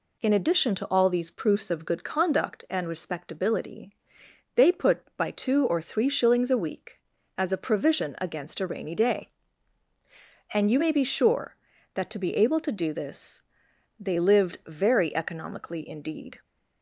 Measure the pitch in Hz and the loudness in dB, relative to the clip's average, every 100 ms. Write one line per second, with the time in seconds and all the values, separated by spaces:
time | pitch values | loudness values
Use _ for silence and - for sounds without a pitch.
0 | _ _ 220 208 208 359 254 190 - 190 | _ _ 2 2 2 2 2 -2 0 2
1 | 185 175 165 - 220 202 - 160 160 170 | 4 2 -4 -2 0 0 0 -6 -2 -4
2 | - 294 349 208 - - - 190 170 165 | -2 -2 2 2 -2 -8 -6 -6 -4 -6
3 | - 175 - 156 196 208 - - 196 _ | -6 -8 -8 -4 0 0 -4 -12 -16 _
4 | _ _ - _ _ - 302 - 233 170 | _ _ -20 _ _ 4 4 6 2 2
5 | _ - 160 - - 277 277 170 - - | _ -6 -4 -4 0 2 2 0 -2 0
6 | 262 - 233 240 247 254 160 - - - | 0 2 2 4 2 0 -2 -6 -18 -20
7 | _ _ _ - 185 185 - 208 285 302 | _ _ _ -4 -2 -2 0 2 2 2
8 | 151 123 180 156 143 - 185 147 147 170 | -2 -4 -6 -6 -8 -6 -6 -4 -6 0
9 | 240 - - _ _ _ _ _ _ _ | 0 0 -6 _ _ _ _ _ _ _
10 | _ - - _ _ 208 208 254 330 302 | _ -20 -20 _ _ 0 2 4 2 2
11 | 262 - 240 147 - _ _ _ _ - | 0 2 2 2 -4 _ _ _ _ -8
12 | 180 - 175 - 240 311 311 202 160 156 | -6 -4 -2 2 2 2 -2 -4 -4 -4
13 | 143 156 - - _ _ _ _ _ _ | -8 -6 -6 -8 _ _ _ _ _ _
14 | 196 175 175 208 185 - - 151 202 247 | -2 0 6 4 4 -4 -16 -2 2 2
15 | 170 - - 165 160 - - 170 - 156 | 2 -2 -4 -8 -8 -10 -8 -8 -8 -8
16 | 160 151 - - _ _ _ _ | -8 -8 -12 -18 _ _ _ _